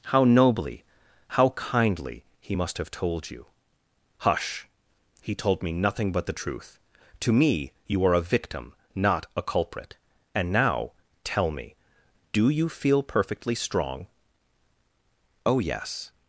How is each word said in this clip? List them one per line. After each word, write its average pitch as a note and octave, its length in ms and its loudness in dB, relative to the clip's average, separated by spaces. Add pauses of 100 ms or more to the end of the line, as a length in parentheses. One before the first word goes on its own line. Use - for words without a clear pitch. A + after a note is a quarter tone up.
"How C3+ 180 4
nobly, A#2+ 600 4 (440)
how B2+ 220 4
kindly E2 720 -2 (160)
he - 160 -6
must F2+ 240 -4
have E2 120 -6
told E2+ 400 -4
you!" A#1+ 180 -14 (720)
"Hush! - 500 -2 (500)
He G#2 160 -6
told F#2+ 260 0
me E2 120 -4
nothing G2 400 -2
but F2 120 -2
the - 140 -6
truth. - 400 -10 (400)
To A2+ 140 2
me A2+ 400 2 (120)
you F#2+ 200 0
are F2 80 6
a F2 80 4
victim, E2+ 520 -4 (220)
not F#2 300 0 (100)
a - 60 0
culprit. - 560 -4 (360)
And F2+ 200 -2
now, E2 380 0 (340)
tell E2+ 260 0
me, B1 240 -10 (560)
do G#2+ 160 2
you D#3 220 0
feel C#3 340 0
perfectly A#2 520 -2
strong?" D2 520 -4 (1400)
"Oh, B2+ 140 2
yes." - 540 -6 (140)